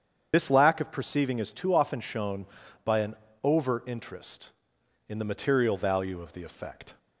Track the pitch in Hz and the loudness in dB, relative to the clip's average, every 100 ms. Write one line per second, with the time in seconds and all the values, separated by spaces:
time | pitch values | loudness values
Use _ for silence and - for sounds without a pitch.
0 | _ _ _ 165 - 135 151 - 151 - | _ _ _ 0 4 6 6 4 -6 -6
1 | - 143 135 123 101 - 185 175 143 127 | -2 0 0 -2 -4 -4 0 2 2 -2
2 | - 117 104 98 92 - - - - 110 | -6 -4 -4 -4 -8 -18 -20 -8 0 0
3 | 104 - - _ 143 160 131 117 - 117 | 0 -6 -20 _ 0 2 2 -2 -4 -8
4 | - 87 - - - _ _ _ _ _ | -8 -14 -14 -16 -18 _ _ _ _ _
5 | - 107 104 101 - 135 117 98 98 95 | -10 -6 -4 -2 2 4 4 2 2 2
6 | 95 90 85 92 85 - 71 - - - | 0 -6 -10 -12 -14 -12 -12 -12 -20 -20
7 | _ _ | _ _